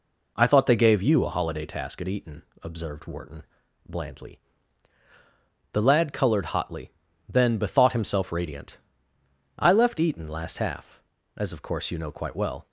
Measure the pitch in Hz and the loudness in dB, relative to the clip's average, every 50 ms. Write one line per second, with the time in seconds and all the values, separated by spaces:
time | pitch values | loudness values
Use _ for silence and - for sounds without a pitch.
0 | _ _ _ _ _ _ _ - 117 123 - 139 - - 120 101 117 113 110 95 | _ _ _ _ _ _ _ 2 4 6 6 6 6 6 4 6 6 6 6 4
1 | 95 120 160 127 85 76 78 90 85 80 78 78 78 - - 80 67 67 - - | 4 4 4 4 2 0 -2 -2 -2 -2 -2 -6 -6 -6 -6 -8 -6 -6 -8 -6
2 | 85 92 98 101 - 80 73 78 _ _ _ - - 85 82 80 85 76 73 71 | -6 -6 -6 -6 -8 -10 -14 -14 _ _ _ -14 -12 -10 -8 -6 -8 -8 -8 -10
3 | - - 76 76 73 - 73 78 - _ _ _ _ _ _ _ _ - - 87 | -10 -10 -10 -10 -10 -12 -14 -16 -16 _ _ _ _ _ _ _ _ -8 -6 -6
4 | 76 71 71 - 67 55 - _ _ _ _ _ _ _ _ _ _ _ _ _ | -6 -6 -10 -12 -14 -16 -16 _ _ _ _ _ _ _ _ _ _ _ _ _
5 | _ _ - - _ _ _ _ _ _ _ _ _ _ - 107 104 127 143 156 | _ _ -20 -20 _ _ _ _ _ _ _ _ _ _ -2 2 2 4 4 2
6 | 170 147 - - 139 120 110 101 85 - - 90 - - 85 78 64 - _ _ | 0 -2 0 0 2 2 2 0 -2 -2 -2 -4 -2 -4 -8 -10 -10 -12 _ _
7 | _ _ _ _ _ - - 127 123 120 117 101 104 95 - 135 127 123 - 120 | _ _ _ _ _ -2 2 2 2 4 2 0 -2 2 4 4 4 6 4 2
8 | 104 - - 98 95 - 85 85 87 80 71 71 - - - _ _ _ _ _ | 0 0 0 0 -2 -2 -2 -4 -4 -4 -6 -10 -12 -14 -18 _ _ _ _ _
9 | _ _ _ _ _ _ _ _ _ _ _ - - 165 196 214 240 233 - - | _ _ _ _ _ _ _ _ _ _ _ 2 2 4 6 6 4 2 2 0
10 | 165 170 - 85 80 76 78 80 82 - - - 113 95 69 - - - - _ | 0 0 0 -4 -8 -6 -6 -6 -6 -6 -4 -2 -2 -2 -4 -6 -12 -20 -20 _
11 | _ _ _ _ _ _ _ - 107 87 87 80 - - 87 76 - - 87 80 | _ _ _ _ _ _ _ -6 -4 -4 -4 -8 -6 -6 -4 -4 -4 -4 -6 -4
12 | 80 76 71 - - 69 65 87 104 82 65 76 - _ | -6 -8 -6 -6 -8 -6 -4 -4 -4 -4 -4 -8 -12 _